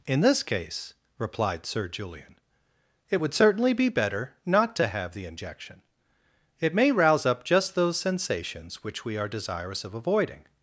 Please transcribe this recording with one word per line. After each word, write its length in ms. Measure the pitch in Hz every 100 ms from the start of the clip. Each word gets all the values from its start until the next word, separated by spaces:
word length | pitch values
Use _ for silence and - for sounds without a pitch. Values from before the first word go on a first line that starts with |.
"In 160 | - 135
this 220 | 220 285
case," 500 | - 101 82 - - _ _ _
replied 480 | 110 - 104 85
Sir 220 | - 113 95
Julian, 520 | - 95 78 - _ _ _ _ _ _ _ _
"it 120 | 190
would 140 | 156
certainly 380 | - 214 202 254
be 160 | 247 254
better 480 | - 104 101 127 _
not 300 | - 190 226 -
to 100 | 110
have 260 | 107 90
the 120 | 101
injection. 580 | 90 82 87 80 - - _ _ _ _ _ _ _ _
It 140 | 160
may 160 | 180 277
rouse 340 | 226 160 151
up 200 | 131 120
just 300 | - 180 190
those 240 | - 175 170
sensations 840 | 190 185 - 90 82 82 80 -
which 220 | 107 -
we 120 | 117 107
are 120 | 104
desirous 560 | 110 98 87 90 98
of 100 | 101
avoiding. 500 | 113 139 214 180 78 _ _